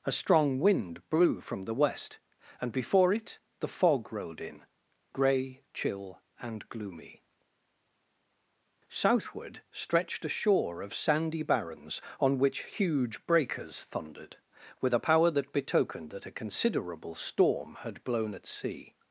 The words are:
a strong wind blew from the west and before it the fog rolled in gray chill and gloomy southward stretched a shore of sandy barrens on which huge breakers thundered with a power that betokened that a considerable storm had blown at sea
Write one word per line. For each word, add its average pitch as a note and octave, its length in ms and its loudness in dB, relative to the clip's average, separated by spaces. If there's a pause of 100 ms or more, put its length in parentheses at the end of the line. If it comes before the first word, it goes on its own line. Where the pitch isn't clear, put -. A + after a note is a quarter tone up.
a C#3 80 0
strong D3 480 4
wind C3+ 520 0
blew D#3 300 4
from G2 220 -6
the A2+ 120 -4
west - 420 0 (420)
and B2 120 -2
before F3+ 420 4
it A3 240 -6 (220)
the D3+ 80 -2
fog D3 440 2
rolled E2+ 300 -6
in D2+ 240 -10 (480)
gray C3+ 480 0 (140)
chill G2 460 -6 (180)
and A2+ 300 -8
gloomy F#2+ 520 -10 (1700)
southward - 720 0 (100)
stretched - 540 0
a D#3 40 -2
shore G#2+ 520 2
of G2 120 -8
sandy D#3 500 0
barrens E2 580 -2 (180)
on C3+ 200 4
which - 360 0
huge C#3+ 520 0
breakers C#3 580 0
thundered D#2 540 -8 (420)
with B2 140 2
a A#2 60 4
power D#3+ 340 4
that C#3+ 200 0
betokened C3 580 0
that - 160 -10
a G#2 60 -12
considerable F#2+ 840 -4
storm E2 640 0
had G#2+ 240 -8
blown A2 300 -2
at - 100 -12
sea D#2 520 -8 (140)